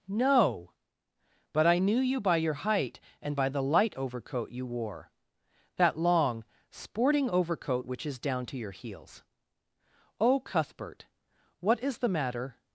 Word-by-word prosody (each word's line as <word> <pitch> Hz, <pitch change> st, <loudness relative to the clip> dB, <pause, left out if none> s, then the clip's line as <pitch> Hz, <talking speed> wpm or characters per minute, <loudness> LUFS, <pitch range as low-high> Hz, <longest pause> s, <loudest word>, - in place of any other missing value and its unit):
"No! 210 Hz, -, +3 dB, 0.8 s
But 155 Hz, +2 st, +4 dB
I 175 Hz, +1 st, +6 dB
knew 205 Hz, +6 st, +3 dB
you 260 Hz, 0 st, +1 dB
by 185 Hz, -6 st, +3 dB
your 160 Hz, -1 st, 0 dB
height 210 Hz, +7 st, -1 dB, 0.2 s
and 145 Hz, 0 st, -4 dB
by 135 Hz, -1 st, +1 dB
the 140 Hz, 0 st, -2 dB
light 170 Hz, +11 st, +3 dB
overcoat 125 Hz, -2 st, -5 dB
you 125 Hz, +1 st, -6 dB
wore. 120 Hz, -4 st, -7 dB, 0.6 s
That -, -, +3 dB
long, 160 Hz, -9 st, +2 dB, 0.3 s
sporting 270 Hz, +4 st, 0 dB
overcoat 170 Hz, -8 st, -1 dB
which 125 Hz, +5 st, -6 dB
is 140 Hz, -4 st, -5 dB
down 125 Hz, -1 st, -2 dB
to 135 Hz, -, -7 dB
your 110 Hz, -5 st, -6 dB
heels. 95 Hz, -, -13 dB, 1.0 s
Oh, 250 Hz, +6 st, +5 dB
Cuthbert, 165 Hz, -, -5 dB, 0.5 s
what 225 Hz, +6 st, +2 dB
is 275 Hz, -2 st, -2 dB
the 240 Hz, -, +1 dB
matter?" 130 Hz, -, -2 dB
160 Hz, 145 wpm, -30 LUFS, 125-210 Hz, 1.0 s, I